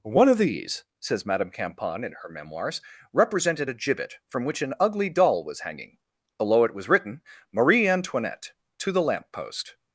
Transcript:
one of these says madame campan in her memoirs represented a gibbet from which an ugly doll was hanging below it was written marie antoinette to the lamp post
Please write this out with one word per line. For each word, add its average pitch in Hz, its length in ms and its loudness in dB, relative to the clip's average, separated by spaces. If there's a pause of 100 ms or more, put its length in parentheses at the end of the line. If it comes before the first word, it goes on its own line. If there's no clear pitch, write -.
one 165 260 6
of 240 100 4
these - 440 -2 (160)
says 104 280 -4
madame 95 240 0
campan 92 520 -6
in 110 200 -10
her 87 60 -14
memoirs 80 520 -8 (320)
represented 165 560 2
a 131 60 -6
gibbet - 540 -4
from 123 180 -4
which 151 160 -4
an 131 180 -4
ugly 202 300 0
doll 156 340 4
was 73 180 -10
hanging 67 360 -14 (380)
below 110 300 4
it - 80 -4
was 98 160 -10
written 104 320 2 (280)
marie 185 380 4
antoinette 180 640 -2 (280)
to 196 120 -4
the 185 80 2
lamp 127 320 -2
post - 440 -12 (180)